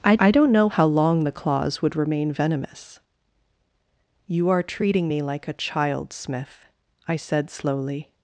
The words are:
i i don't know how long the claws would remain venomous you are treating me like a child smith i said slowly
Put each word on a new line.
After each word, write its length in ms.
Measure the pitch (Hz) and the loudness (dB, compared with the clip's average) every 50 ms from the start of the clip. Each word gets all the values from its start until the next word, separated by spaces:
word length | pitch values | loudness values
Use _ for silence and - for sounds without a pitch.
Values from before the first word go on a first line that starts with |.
| - | 6
i 120 | 208 214 220 | 4 4 6
i 120 | 196 202 | 6 4
don't 220 | 214 285 302 285 | 6 6 4 6
know 160 | 226 214 214 208 | 4 4 4 2
how 180 | - - 160 | 4 2 2
long 380 | 156 151 151 151 165 165 165 156 | 4 4 4 2 4 2 2 0
the 80 | 147 | -2
claws 500 | - - - 156 143 135 147 143 - - | -4 -4 -2 -2 0 0 -2 -2 -4 -2
would 140 | - 151 151 | -2 -2 0
remain 360 | 156 147 151 156 147 151 151 | 0 -2 -2 -2 -2 -2 -4
venomous 680 | 143 - 147 156 165 135 135 - - - - - - _ _ _ _ _ _ _ _ _ _ _ _ _ _ _ _ _ _ _ _ _ _ _ _ _ _ | -2 -2 0 0 0 -2 -4 -10 -14 -20 -20 -20 -20 _ _ _ _ _ _ _ _ _ _ _ _ _ _ _ _ _ _ _ _ _ _ _ _ _ _
you 220 | - 170 170 170 180 | -4 -2 0 2 2
are 140 | 185 180 | 0 0
treating 480 | 175 - - - 208 202 196 190 170 160 | -2 -4 -6 -4 -2 0 0 0 0 0
me 140 | 147 147 | -2 -2
like 260 | 147 143 143 147 - - | -4 -4 -6 -8 -8 -10
a 40 | |
child 600 | 151 - - - - 156 147 143 139 135 151 - | -8 -8 -8 -6 -2 -2 -2 -2 -2 -4 -6 -10
smith 540 | - - - - 135 127 139 - - _ _ _ _ _ _ _ _ _ _ - | -12 -12 -8 -8 -6 -8 -8 -10 -16 _ _ _ _ _ _ _ _ _ _ -6
i 80 | 165 | -6
said 340 | 156 - - 156 151 147 - | -6 -4 -2 -2 -2 -2 -4
slowly 600 | - - - 147 139 139 135 139 143 147 156 _ _ _ | -10 -6 -4 -4 -2 -2 -4 -6 -8 -10 -12 _ _ _